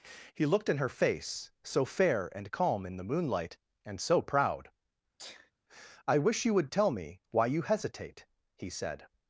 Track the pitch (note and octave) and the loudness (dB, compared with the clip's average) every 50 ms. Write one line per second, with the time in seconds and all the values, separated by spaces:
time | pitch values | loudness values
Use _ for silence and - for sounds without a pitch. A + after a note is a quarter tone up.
0 | - - - - - - _ - D#3 C#3+ F3 G#3+ G#3+ - E3 C3+ C#3 A#2+ - - | -20 -20 -20 -20 -20 -20 _ 0 2 4 4 2 2 0 0 2 0 -2 0 2
1 | F3+ C3+ F#2+ D2+ - - - - - - _ _ _ - - D3 C3+ - - - | 2 2 2 0 -4 -10 -10 -10 -12 -16 _ _ _ -2 0 0 0 0 2 2
2 | F#3+ F3 C3 G#2 F2+ - - G2+ G#2 G2+ - - F#3 E3 B2 G2+ F#2 F#2 F#2 F#2 | 4 4 4 2 -2 -4 -8 -10 -10 -10 -4 -2 0 0 0 -2 -4 -6 -8 -8
3 | F#2 G2+ C3+ F3 F3+ C3+ G2+ F2 E2 D#2+ - _ _ _ _ _ _ G#2+ G2 F#2 | -4 -4 -2 -2 0 0 0 0 -2 -4 -10 _ _ _ _ _ _ -12 -10 -8
4 | - - E3+ D#3+ - - - C#3+ C3+ G2+ E2 C#2 C#2+ - _ _ _ _ _ _ | 0 2 2 2 2 2 2 2 2 2 0 -4 -10 -18 _ _ _ _ _ _
5 | _ _ _ _ - - - - - _ _ _ _ _ - - - - - - | _ _ _ _ -18 -18 -18 -20 -20 _ _ _ _ _ -20 -20 -20 -20 -20 -8
6 | _ - C3 D3 C#3+ G#3+ A#3 - - A#3 G#3 F#3+ D#3 C3 - F#3 G#3+ G3 C3 F#2+ | _ 2 2 4 4 2 0 2 0 2 4 2 2 2 0 2 2 2 2 -2
7 | E2 D2 F2+ _ _ _ - A2 A2+ B2 C#3+ E3 D#3 - G#3+ G3+ - G#2+ - - | -6 -8 -12 _ _ _ 2 2 4 4 2 -2 0 0 -2 0 0 -8 -8 -8
8 | F#2 D2 - - - _ _ _ _ _ _ _ G2+ F#2 - - - E2 D2 C#2+ | -12 -12 -14 -18 -20 _ _ _ _ _ _ _ -12 -10 -8 -6 -6 -6 -6 -8
9 | - _ _ _ _ | -12 _ _ _ _